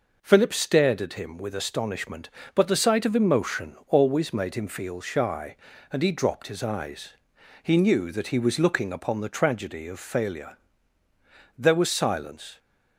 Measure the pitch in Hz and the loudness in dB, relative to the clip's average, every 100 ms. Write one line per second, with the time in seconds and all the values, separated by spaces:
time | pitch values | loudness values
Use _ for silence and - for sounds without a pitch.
0 | _ _ - 202 233 - - 160 143 101 | _ _ 4 6 6 -2 2 4 4 2
1 | 95 - 80 85 101 98 - 135 113 92 | -4 -8 -10 -10 -8 -6 -6 -4 -4 -6
2 | - 82 78 - - - 185 190 233 220 | -8 -12 -16 -20 -4 0 2 2 2 2
3 | 226 226 202 131 92 - 78 - _ 151 | 0 2 4 4 2 -6 -8 -16 _ 4
4 | 135 143 165 110 92 117 104 - 92 90 | 4 2 -2 -4 -4 -4 -8 -8 -8 -8
5 | - 147 117 78 76 - - - - 139 | -4 0 0 -2 -10 -16 -20 -20 -10 -2
6 | 190 165 110 - - 101 117 104 73 71 | -2 0 -2 -2 -12 -8 -4 -4 -8 -12
7 | - _ _ _ - - - 165 196 143 | -18 _ _ _ -20 -12 2 4 4 2
8 | 85 95 - 127 117 135 170 - 98 90 | 0 -6 -2 2 2 4 2 2 -4 -4
9 | - 107 107 - 160 113 92 82 80 92 | -4 -4 -4 0 0 0 -6 -10 -10 -12
10 | - 127 107 80 71 - _ _ _ _ | -4 -2 -2 -6 -12 -20 _ _ _ _
11 | _ _ _ - _ - 139 165 170 - | _ _ _ -20 _ 2 4 4 2 2
12 | 131 85 73 78 - - _ _ _ | 0 0 -6 -14 -18 -20 _ _ _